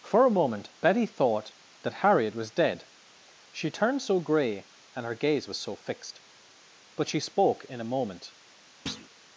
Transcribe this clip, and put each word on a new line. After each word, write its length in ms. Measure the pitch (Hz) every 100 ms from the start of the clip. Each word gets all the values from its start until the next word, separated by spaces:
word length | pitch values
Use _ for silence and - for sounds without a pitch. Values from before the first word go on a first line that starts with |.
For 240 | - 208
a 60 | 262
moment 400 | 196 143 104 - -
Betty 240 | 156 208
thought 480 | 220 - 131 107 - - - -
that 180 | 127 -
Harriet 320 | 196 180 107
was 160 | 110 110
dead, 380 | - 147 87 - - - - - - -
she 180 | - 160
turned 320 | - 220 277
so 180 | - 190
gray 480 | 151 156 127 101 - - -
and 100 | 131
her 80 | 117
gaze 340 | 113 143 143 104
was 140 | 87
so 160 | - 101
fixed. 460 | - - - - - - - - - - - -
But 120 | 147
she 120 | 160
spoke 460 | - - 180 107 -
in 160 | 127
a 100 | 113
moment. 400 | 131 113 90 - - - - - - - - - - -